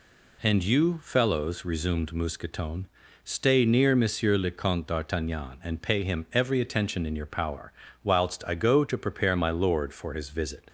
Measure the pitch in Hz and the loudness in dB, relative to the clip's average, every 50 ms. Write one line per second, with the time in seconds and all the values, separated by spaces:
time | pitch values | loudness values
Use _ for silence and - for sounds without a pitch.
0 | _ _ _ _ _ _ _ - - 107 104 98 85 95 120 143 165 175 170 160 | _ _ _ _ _ _ _ -2 0 2 2 2 2 2 2 2 2 2 0 -4
1 | - - - 131 117 110 82 76 76 82 90 - - 90 82 78 78 90 85 82 | -10 0 2 2 4 4 2 0 0 -2 -4 -4 -4 -4 -4 0 0 0 0 0
2 | 82 78 82 82 82 82 - - - 82 - - 87 78 80 90 95 - _ _ | -2 -2 -2 -2 -2 -2 -4 -6 -10 -8 -6 -6 -6 -4 -6 -6 -8 -10 _ _
3 | - - - _ _ - - - - 135 131 131 123 113 113 127 139 139 131 127 | -20 -20 -20 _ _ -10 -10 0 2 4 4 6 6 6 4 4 4 4 4 4
4 | 117 107 - - 117 104 101 98 90 90 - - - 98 90 87 80 - 87 80 | 2 2 0 0 2 2 2 2 2 -2 -4 -2 0 0 0 0 0 -2 -2 -2
5 | 80 - 98 85 82 80 82 78 69 64 65 69 - 85 82 80 - - 110 101 | -2 -2 -2 -2 -2 -2 -4 -4 -6 -10 -12 -10 -6 -6 -6 -4 -2 -2 -2 0
6 | 95 95 90 80 80 _ - 120 127 127 135 127 120 120 - 110 104 98 - 92 | 0 -2 -4 -4 -6 _ 0 0 0 2 0 -2 -2 -2 -2 -2 -2 0 -2 -2
7 | 82 78 78 76 76 - - - 82 78 71 65 58 - _ - - - - _ | -2 -2 -2 -4 -6 -6 -4 -4 -4 -4 -6 -8 -12 -18 _ -20 -20 -20 -20 _
8 | - 101 92 90 90 87 - - - - 87 85 110 117 131 147 147 - - - | 0 2 4 4 4 0 -2 -8 -6 -6 -2 0 2 4 4 4 2 0 -4 -4
9 | - 104 - - 104 95 92 90 82 82 82 85 95 95 85 78 73 73 - - | -4 -6 -2 0 2 2 2 2 2 0 2 2 2 2 2 0 -2 -4 -8 -10
10 | - 80 76 78 73 71 73 82 78 73 73 - _ - | -10 -6 -6 -6 -8 -6 -4 -4 -4 -4 -6 -12 _ -20